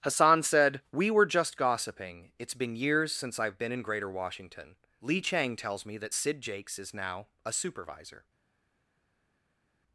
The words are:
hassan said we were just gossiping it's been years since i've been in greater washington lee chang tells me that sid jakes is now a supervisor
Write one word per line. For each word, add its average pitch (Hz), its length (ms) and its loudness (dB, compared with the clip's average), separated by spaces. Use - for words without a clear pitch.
hassan 160 380 8
said 143 400 4
we 190 200 2
were 208 160 6
just 170 300 0
gossiping 98 800 -2
it's 123 160 -8
been 123 200 -4
years 151 380 0
since 123 240 -6
i've 107 220 -2
been 117 120 -2
in 123 120 -4
greater 101 260 -4
washington 90 680 -8
lee 160 220 0
chang 139 340 0
tells 101 300 -6
me 107 140 -10
that 104 160 -6
sid 147 280 -2
jakes 101 380 -8
is 98 160 -12
now 95 320 -6
a 113 60 -4
supervisor 85 760 -8